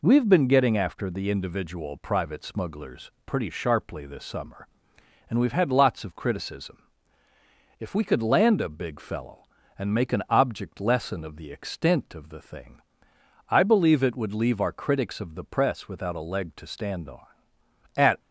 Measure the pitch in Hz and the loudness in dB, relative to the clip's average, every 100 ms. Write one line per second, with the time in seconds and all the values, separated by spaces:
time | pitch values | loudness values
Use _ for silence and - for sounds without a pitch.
0 | 151 285 226 180 127 135 123 107 90 - | 6 6 8 6 6 4 4 2 0 -2
1 | 98 90 98 101 92 92 87 87 76 73 | -6 -2 -2 -2 -2 -4 -6 -8 -8 -10
2 | - 98 80 76 - - 90 78 69 64 | -2 -2 -2 -8 -8 -6 -6 -6 -12 -14
3 | - _ - 135 101 - 123 113 - 80 | -20 _ -6 -4 -4 -4 0 0 0 -12
4 | 71 69 - 92 78 - - _ _ _ | -10 -12 -8 -8 -10 -16 -20 _ _ _
5 | _ _ _ 117 120 139 165 131 135 - | _ _ _ 0 0 0 2 4 4 2
6 | 92 - 123 101 - 71 - - _ _ | -14 -4 -2 -2 -6 -12 -14 -20 _ _
7 | _ _ _ _ _ _ _ _ - 202 | _ _ _ _ _ _ _ _ -4 -4
8 | 214 139 110 139 214 214 90 78 87 73 | 0 0 4 4 4 2 -2 -4 -8 -8
9 | - 78 62 - _ _ _ - 101 107 | -8 -8 -8 -20 _ _ _ -6 -2 0
10 | 127 113 - 120 135 110 92 - 104 123 | 0 -2 2 4 4 0 -10 -4 0 0
11 | - 90 78 78 76 73 - - 165 175 | 0 -8 -8 -10 -14 -12 -14 -2 0 0
12 | - 82 76 76 - 73 65 - _ _ | -2 -16 -14 -16 -14 -16 -16 -20 _ _
13 | _ _ _ _ _ 117 196 214 165 147 | _ _ _ _ _ 4 6 4 6 6
14 | 131 123 107 110 117 104 98 - - 139 | 4 0 -4 0 0 2 -2 -2 -2 0
15 | 117 - 87 80 85 - 135 - - 90 | -2 -6 -10 -10 -6 0 0 -2 -10 -6
16 | 90 85 80 98 87 - - - 104 92 | -6 -6 -4 -6 -6 -12 -18 -8 -6 -6
17 | 78 62 - _ _ _ _ _ _ - | -8 -14 -20 _ _ _ _ _ _ 2
18 | 139 98 _ | 2 2 _